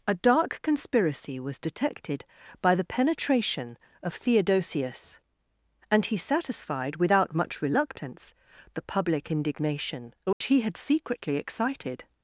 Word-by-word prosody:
A 205 - +3
dark 245 - +3
conspiracy 200 - +1
was 135 +1 -5
detected 160 - -4 0.4
by 180 0 +6
the 185 -1 0
penetration 250 - +1 0.3
of 175 -2 -5
Theodosius; 190 - +1 0.7
and 215 -1 +5
he 225 - -1
satisfied, 165 - -1
without 175 0 +4
much 170 +2 -1
reluctance, 265 - -2 0.4
the - - -7
public 170 -7 -1
indignation, 150 -5 -3
which 195 +1 +1
he 270 -1 +5
had 220 - -3
secretly 245 - +1
excited. 185 - -3
185 Hz, 120 wpm, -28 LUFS, 150-245 Hz, 0.7 s, by